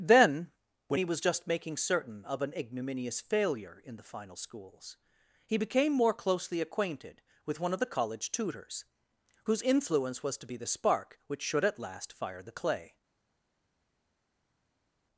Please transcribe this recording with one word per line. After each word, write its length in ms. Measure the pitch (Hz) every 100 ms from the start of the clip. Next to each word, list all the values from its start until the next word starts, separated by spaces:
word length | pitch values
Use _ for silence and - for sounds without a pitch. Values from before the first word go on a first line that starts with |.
Then, 460 | 170 247 208 143 170 _ _ _ _
when 120 | 185
he 80 |
was 140 | 175 165
just 300 | 185 160 -
making 280 | 165 165 147
certain 480 | - 180 131 104
of 160 | 98 139
an 120 | 139
ignominious 680 | 165 117 127 131 131 123 -
failure 640 | - 214 202 123 92 -
in 120 | - 110
the 80 |
final 320 | - 113 101 90
schools, 600 | - 113 95 - - - _ _ _ _
he 120 | _ 214
became 340 | 214 254 302
more 240 | 277 226
closely 480 | 214 190 180 - 170
acquainted 600 | 160 - 196 143 87 - _ _ -
with 140 | 147
one 120 | 175
of 60 | 185
the 80 | 247
college 440 | - 113 110 -
tutors, 540 | - 208 117 - - - _ _ _ _ _
whose 180 | - 214
influence 600 | 254 277 - 156 127 127
was 140 | 143 -
to 100 | 120
be 120 | 120
the 80 | 117
spark 520 | - 214 127 - - _
which 140 | 143
should 220 | - 147
at 160 | 202 -
last 320 | 104 92 -
fire 320 | - 101 92
the 80 | 95
clay. 460 | - 170 107 82 _ _ _ _ _ _ _ _ _ _ _ _ _ _ _ _ _ _ _ _ _ _